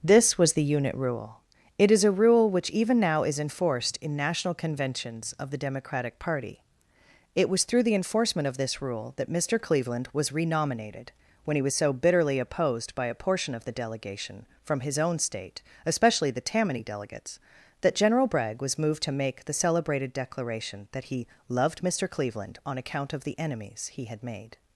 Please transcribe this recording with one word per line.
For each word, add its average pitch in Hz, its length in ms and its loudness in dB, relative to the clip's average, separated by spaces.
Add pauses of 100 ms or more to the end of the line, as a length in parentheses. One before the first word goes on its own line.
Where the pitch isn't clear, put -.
This 208 320 8
was 165 180 4
the 156 100 2
unit 143 320 0
rule. 117 460 -4 (360)
It 202 140 8
is 208 120 6
a 214 60 6
rule 220 400 6
which 185 220 0
even 233 280 2
now 160 220 2
is 139 160 0
enforced 147 600 -2
in 151 180 -6
National 160 400 -2
Conventions 131 840 -4
of 135 140 -8
the 139 80 -6
Democratic 131 580 -4
party. 139 420 -6 (760)
It 185 140 4
was 185 160 0
through 240 180 4
the 220 100 4
enforcement 190 540 0
of 131 100 -4
this 135 240 -2
rule 123 360 -6
that 135 120 -4
Mister 175 300 0
Cleveland 123 520 0
was 143 200 0
renominated, 139 800 -2 (340)
when 151 100 0
he 143 60 2
was 135 140 0
so 147 180 2
bitterly 147 460 4
opposed 123 560 -2
by 127 100 -2
a 117 100 -4
portion 185 380 -2
of 113 100 -8
the 127 80 -6
delegation 110 760 -8 (160)
from 143 160 -2
his 139 180 -4
own 165 220 0
State, - 420 -6 (240)
especially 165 460 4
the 123 100 -6
Tammany 185 400 -2
delegates, 104 560 -10 (440)
that 185 120 4
General 226 320 4
Bragg 117 340 -2
was 139 200 -4
moved 156 240 0
to - 80 -4
make 135 340 -4
the 151 80 -6
celebrated 151 600 0
declaration 117 800 -6
that 131 200 -8
he 123 140 -4 (200)
"loved 127 360 0
Mister 180 240 0
Cleveland 110 580 -4
on 131 140 -6
account 139 340 -6
of 139 100 -8
the - 140 -6
enemies 113 560 -8
he 131 120 -10
had 110 180 -12
made." 110 340 -12 (180)